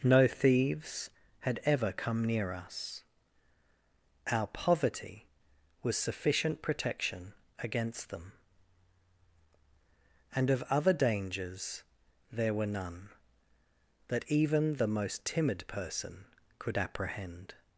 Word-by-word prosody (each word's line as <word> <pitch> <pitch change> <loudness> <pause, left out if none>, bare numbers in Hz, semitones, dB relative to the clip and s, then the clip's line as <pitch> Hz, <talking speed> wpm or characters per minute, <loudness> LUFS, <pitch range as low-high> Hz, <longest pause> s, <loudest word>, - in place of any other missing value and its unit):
No 130 0 +9
thieves 130 - +2 0.3
had 125 -3 -1
ever 135 -9 +3
come 115 +2 -1
near 110 -5 0
us; 90 0 -7 1.3
our - - +1
poverty - - 0 0.6
was - - +1
sufficient - - +1
protection 90 +2 -2 0.3
against 115 0 -3
them; 90 +4 -11 2.0
and 130 0 +2
of 130 -2 +3
other 150 +7 +4
dangers 95 - -1 0.5
there 110 -1 +1
were 105 0 0
none 95 -2 -6 1.0
that 120 -1 -1
even 155 0 +3
the 125 - +2
most 105 -2 -2
timid 135 - 0
person - - -6 0.3
could - - -4
apprehend. 90 -1 -5
115 Hz, 100 wpm, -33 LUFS, 95-130 Hz, 2.0 s, No